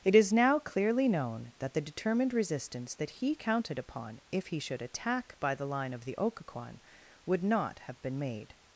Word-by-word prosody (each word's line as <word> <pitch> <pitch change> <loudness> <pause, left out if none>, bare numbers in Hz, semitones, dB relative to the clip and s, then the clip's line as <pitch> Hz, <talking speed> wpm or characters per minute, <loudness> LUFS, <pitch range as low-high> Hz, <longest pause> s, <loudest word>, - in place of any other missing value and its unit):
It 190 +2 +6
is 220 -1 +10
now 250 +5 +8
clearly 235 -1 +2
known 120 - -1
that 135 +2 -5
the 155 - +2
determined 220 - 0
resistance 145 - -2
that 150 - -5
he 280 +4 +1
counted 225 - -1
upon, 115 -2 -9
if 185 +1 -2
he 170 - -4
should 130 -4 -5
attack 240 - -3
by 140 -1 +1
the 140 0 -5
line 135 -2 -3
of 120 -1 -11
the 130 - -6
Occoquan, 220 +3 -4 0.5
would 185 0 +1
not 210 0 +1
have 125 +1 -13
been 130 0 -5
made. 125 -7 -6
160 Hz, 190 wpm, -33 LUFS, -, 0.5 s, is